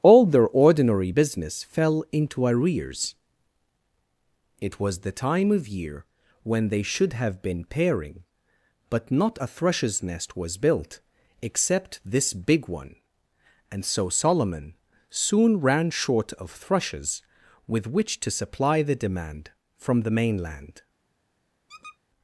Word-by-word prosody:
All 240 +3 +12
their 130 - +6
ordinary 130 - +5
business 90 - -1
fell 155 -1 0
into 145 -4 -1
arrears. 120 - 0 1.5
It 100 -1 -7
was 100 -3 -2
the 95 +1 -6
time 170 - 0
of 205 -4 +1
year 80 -8 -10 0.4
when 110 -1 -1
they 105 -1 -1
should 190 - 0
have 110 -6 -4
been 90 -3 -6
pairing, 135 - -2 0.7
but 120 +3 -3
not 215 - +1
a - - -5
thrush's 165 - -1
nest 90 -1 -8
was 90 -1 -6
built - - 0 0.4
except 185 +1 0
this 135 +1 +1
big 125 - +1
one, 75 -6 -11 0.7
and 100 -1 -8
so 100 -1 0
Solomon 90 - 0 0.4
soon 215 -1 +3
ran 145 +5 +2
short 115 -8 -1
of 95 -2 -14
thrushes 80 - -3 0.5
with 115 -2 -2
which 215 - -1
to - - -3
supply 150 +3 0
the 145 -2 -1
demand 85 -9 -7 0.3
from 120 -2 0
the 115 -1 -3
mainland. 90 -11 -3
115 Hz, 125 wpm, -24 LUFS, -, 1.5 s, All